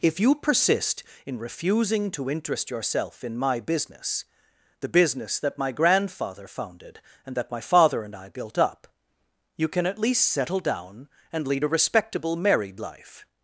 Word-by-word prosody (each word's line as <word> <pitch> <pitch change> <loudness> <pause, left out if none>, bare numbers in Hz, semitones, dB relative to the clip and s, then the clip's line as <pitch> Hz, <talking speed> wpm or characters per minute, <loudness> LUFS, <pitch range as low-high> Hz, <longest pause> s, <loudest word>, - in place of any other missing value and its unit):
If 165 +1 +2
you 245 +7 +6
persist 295 0 +2 0.2
in 130 -3 -6
refusing 205 - 0
to 135 -5 -5
interest 155 -1 -3
yourself 105 -7 -3
in 120 -1 -6
my 130 -1 0
business, 160 +4 -3 0.5
the - - -6
business 170 -6 +3
that 145 - -3
my 135 -1 -1
grandfather 170 - +1
founded 90 -2 -11 0.2
and 130 - -11
that 120 0 -3
my 120 -1 -5
father 165 0 +5
and 105 -1 -12
I 95 0 -14
built 110 +2 -10
up, - - +1 0.7
you 160 - +1
can 175 +2 -1
at 190 +4 -2
least 235 +3 +4
settle 160 +8 0
down 100 - -5 0.2
and 160 -3 -4
lead 140 +1 0
a - - +3
respectable 165 0 +2
married 105 - +1
life. - - -12
150 Hz, 165 wpm, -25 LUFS, 120-180 Hz, 0.7 s, you